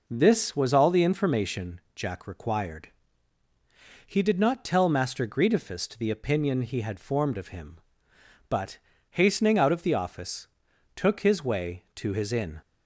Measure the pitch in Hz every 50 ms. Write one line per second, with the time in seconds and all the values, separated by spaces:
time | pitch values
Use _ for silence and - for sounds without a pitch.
0 | _ _ 117 117 143 208 233 226 - - - 143 135 123 139 135 139 165 180 180
1 | 170 175 185 - 208 180 131 110 101 - - 101 90 90 87 87 _ _ _ -
2 | - 95 90 - - - 90 _ - 120 110 107 101 85 78 78 - _ _ _
3 | _ _ _ _ _ _ _ _ _ _ _ _ _ _ _ _ - - - -
4 | _ _ - 196 190 208 202 175 208 233 262 254 _ - 175 185 185 170 151 131
5 | 131 131 - - 127 104 - 135 170 220 233 170 - - 92 87 - - - -
6 | 113 110 107 - - 123 147 151 147 143 131 127 123 123 131 123 104 110 101 -
7 | - - 139 143 151 143 117 98 92 - - 87 76 76 82 85 _ _ _ _
8 | _ _ _ _ _ - - _ _ _ 113 101 95 - - _ _ _ _ _
9 | _ _ _ - 175 202 - - 220 214 220 196 139 143 170 170 - 180 147 101
10 | 90 - - - 90 - - - - _ _ _ _ _ _ _ _ _ _ -
11 | - 190 208 - - 196 208 170 151 127 110 92 87 87 87 92 _ _ _ -
12 | - 107 95 107 104 101 120 117 104 82 76 78 _ _ _ _ _